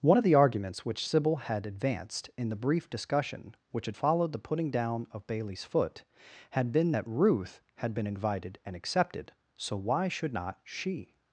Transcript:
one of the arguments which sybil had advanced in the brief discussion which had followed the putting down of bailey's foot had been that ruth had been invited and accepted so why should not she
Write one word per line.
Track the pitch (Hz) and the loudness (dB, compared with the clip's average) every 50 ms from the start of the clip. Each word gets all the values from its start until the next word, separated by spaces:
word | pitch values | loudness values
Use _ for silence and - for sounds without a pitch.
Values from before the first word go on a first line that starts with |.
one | - 143 185 | 8 6 6
of | 247 | 6
the | 240 190 156 | 6 6 8
arguments | 139 143 135 117 104 98 95 95 - - | 8 8 6 4 0 -4 -4 -8 -6 -6
which | 120 110 - - | -6 -4 -4 -2
sybil | - - 156 147 156 160 | 2 2 2 4 2 0
had | 135 - - 113 104 95 | 0 -2 -4 -4 -4 -4
advanced | 107 101 98 - 135 120 85 85 - - - - - _ | -6 -6 -2 -2 -2 -2 -2 -6 -8 -10 -12 -12 -12 _
in | - 120 110 | -6 -4 -4
the | 110 | -4
brief | 101 117 135 156 170 - _ | -2 0 0 0 0 -2 _
discussion | - 107 - - 143 143 139 - - - - - - _ _ _ | -8 -8 -4 0 0 0 0 -2 -10 -12 -14 -16 -20 _ _ _
which | - 117 - | -6 -4 -4
had | - 101 | -4 -6
followed | - - 147 165 170 170 160 | 0 2 2 2 2 0 0
the | 143 113 | -2 -8
putting | - - 156 160 165 147 | -4 -4 -2 -2 -2 0
down | 120 123 117 117 117 117 117 - | 0 0 0 0 -2 -2 -4 -6
of | - 107 - | -10 -14 -8
bailey's | - 113 110 110 101 92 - - | -6 -4 -4 -4 -6 -8 -10 -12
foot | - - 165 101 80 _ - - _ _ _ - - - - - _ | 0 2 2 2 2 _ -12 -20 _ _ _ -20 -20 -20 -20 -20 _
had | - 135 127 120 | -2 0 0 2
been | 117 156 170 175 | 2 2 2 4
that | 147 110 95 113 | 2 0 -2 -2
ruth | 110 127 185 220 156 101 92 - - - _ _ _ | 0 4 4 4 4 2 -2 -8 -12 -20 _ _ _
had | - - 117 107 | -6 -4 -4 -2
been | 117 104 104 | -2 -2 -2
invited | 101 98 104 107 101 95 90 95 92 - _ | -4 -2 0 -2 -2 -2 -6 -10 -14 -12 _
and | 98 92 | -12 -12
accepted | 87 - - - 185 170 - - - 76 - _ _ _ _ _ | -10 -8 -2 0 0 0 0 -2 -12 -12 -12 _ _ _ _ _
so | - - - 107 | -12 -8 -6 -6
why | 98 98 107 127 160 190 185 | -4 -2 0 0 0 0 -2
should | - - - 151 123 | -4 -4 -4 -4 -4
not | 92 87 92 98 _ _ | -4 -4 -4 -8 _ _
she | - - - - 190 190 131 87 _ _ _ _ _ | -14 -10 -6 -6 -6 -6 -6 -10 _ _ _ _ _